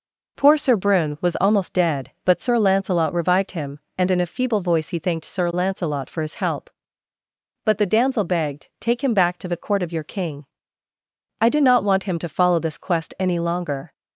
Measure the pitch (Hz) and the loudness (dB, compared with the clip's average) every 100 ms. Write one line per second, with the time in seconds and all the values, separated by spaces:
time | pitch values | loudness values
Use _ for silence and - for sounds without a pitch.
0 | _ _ _ - 285 302 - 214 202 190 | _ _ _ 2 4 4 2 2 2 2
1 | 151 147 180 165 196 214 180 - 170 139 | 0 -2 -2 0 2 2 0 0 0 -2
2 | 131 _ - - - 240 202 190 190 175 | -6 _ 0 0 2 2 4 2 0 0
3 | 160 175 165 185 190 180 143 147 _ - | 0 0 0 0 0 -6 -6 -10 _ -4
4 | 180 180 175 - 254 220 180 165 - 170 | 0 0 -2 -2 -2 0 0 0 0 -4
5 | 185 165 - - 175 175 185 190 160 143 | -2 -4 -4 -2 -2 0 -2 -2 -4 -4
6 | 131 - 156 - 185 147 - _ _ _ | -4 -6 -6 -4 -4 -4 -8 _ _ _
7 | _ _ _ _ _ _ - 214 196 214 | _ _ _ _ _ _ -2 0 2 2
8 | 269 247 175 175 151 143 - _ - 240 | 2 0 -2 -2 -2 -6 -16 _ -2 0
9 | 269 202 175 - 175 170 - 202 170 165 | 0 2 0 -2 -6 -6 -2 -2 0 -4
10 | 151 202 175 143 139 _ _ _ _ _ | -6 -6 -6 -6 -14 _ _ _ _ _
11 | _ _ _ _ 233 285 269 247 208 196 | _ _ _ _ 0 4 4 4 2 0
12 | 196 170 165 - 180 170 156 - - 170 | 0 -4 -4 0 2 2 -2 -6 -2 -2
13 | - - 185 175 170 175 165 139 151 _ | -2 -4 -2 0 -2 -2 -4 -6 -8 _
14 | _ | _